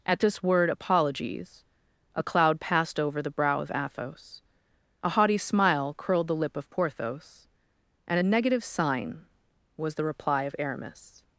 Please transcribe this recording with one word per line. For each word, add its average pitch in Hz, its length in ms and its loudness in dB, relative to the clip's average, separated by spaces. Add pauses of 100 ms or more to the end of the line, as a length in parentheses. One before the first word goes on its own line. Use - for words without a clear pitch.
At 180 140 0
this - 240 0
word 180 260 4
apologies, 147 920 0 (520)
a - 80 -2
cloud 160 360 4
passed 165 400 0
over 147 220 -2
the 147 100 -4
brow 143 300 0
of 147 120 -6
Athos, - 720 -8 (640)
a 180 60 0
haughty 208 280 4
smile 165 560 2
curled 170 340 0
the 165 80 -2
lip 156 220 -2
of 139 120 -10
Porthos, - 760 -6 (600)
and 175 120 0
a 180 60 2
negative 233 400 2
sign 135 640 -2 (500)
was 156 180 -4
the 156 100 -4
reply 147 400 -2
of 143 140 -6
Aramis. - 680 -8 (140)